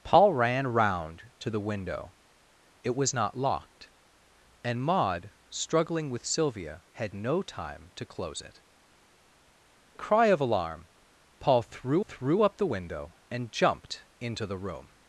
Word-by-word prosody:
Paul 205 -1 +9
ran 125 +1 +3
round 105 -4 0
to 120 - -5
the 110 - -1
window. 100 -3 -6 0.7
It 125 +1 -1
was 140 -2 +2
not 120 0 -1
locked, 135 +1 -3 0.7
and 120 0 -2
Maud, - - +1 0.2
struggling 160 -2 0
with 120 -2 -7
Sylvia 95 - -1
had 110 -3 -6
no 130 - -1
time - - -11
to - - -9
close - - -8
it. - - -20 1.3
A - - -18
cry 220 +2 +6
of 190 -5 +6
alarm 85 -11 -1 0.5
Paul 120 - +5
threw 150 - -1
threw 175 - +1
up 200 -1 +4
the 205 - +1
window 85 -3 -7 0.2
and 120 -2 -6
jumped - - +1
into 115 -3 -5
the 100 -1 -6
room. 95 -2 -10
120 Hz, 145 wpm, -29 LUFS, 100-150 Hz, 1.3 s, Paul